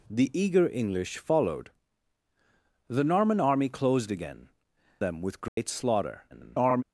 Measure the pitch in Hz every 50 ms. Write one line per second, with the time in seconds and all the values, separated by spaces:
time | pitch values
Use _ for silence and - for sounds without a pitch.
0 | _ - 101 117 131 131 - 175 196 196 170 185 175 151 - - 117 101 95 92
1 | 90 - - - - - 160 160 127 87 76 65 - - _ _ _ _ _ _
2 | _ _ _ _ _ _ _ _ _ _ _ _ _ _ _ _ _ _ 117 131
3 | 143 151 175 196 214 214 220 202 151 139 139 139 139 131 - - 139 127 131 131
4 | 113 104 104 85 82 73 65 60 64 - _ _ _ _ _ _ _ _ _ _
5 | 101 90 85 82 87 95 - - - 113 _ - 117 - - - - 123 113 104
6 | 85 64 53 - - _ 60 60 - 57 - 127 123 127 127 123 127 _